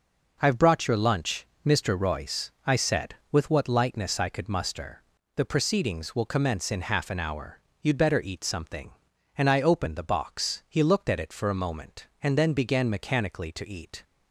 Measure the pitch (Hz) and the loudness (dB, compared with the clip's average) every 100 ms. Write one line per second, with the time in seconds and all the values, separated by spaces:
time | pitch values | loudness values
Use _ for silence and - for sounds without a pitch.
0 | _ _ _ _ 143 123 165 160 - 110 | _ _ _ _ 2 6 6 6 2 2
1 | 110 98 - - - _ 147 147 - 92 | 4 2 -2 -8 -12 _ 2 2 2 0
2 | 95 71 71 - - _ - 131 - 80 | 0 0 -4 -8 -8 _ 0 0 2 -2
3 | - - _ 147 - 156 127 120 127 - | -2 -16 _ 2 4 0 2 0 0 -2
4 | 95 - 90 - 95 98 - - - - | -4 -2 -4 -4 -4 -2 -2 -8 -12 -14
5 | _ _ _ - 135 139 - 214 131 82 | _ _ _ -4 0 0 0 0 0 -4
6 | 80 - 113 139 139 98 - 98 90 98 | -4 -4 -2 0 0 0 -2 -4 0 -2
7 | - 92 80 76 67 - _ _ 151 135 | -2 -4 -4 -6 -12 -18 _ _ -2 2
8 | 156 139 98 90 - 90 80 78 65 - | 2 2 -2 -8 -6 -6 -6 -12 -14 -20
9 | _ _ _ - 139 135 147 170 127 80 | _ _ _ -2 2 4 4 2 0 -6
10 | 82 90 - - - - _ 160 151 196 | -2 -2 -2 -6 -6 -6 _ 0 4 2
11 | - 90 80 - 104 95 90 78 67 - | 2 -2 -4 -4 -2 0 -2 -6 -12 -20
12 | - _ 147 139 160 143 120 131 127 101 | -20 _ 0 2 2 2 0 0 0 -2
13 | - 131 101 - 82 - 98 92 78 - | -2 -2 -2 -6 -10 -8 -10 -10 -12 -18
14 | _ _ _ | _ _ _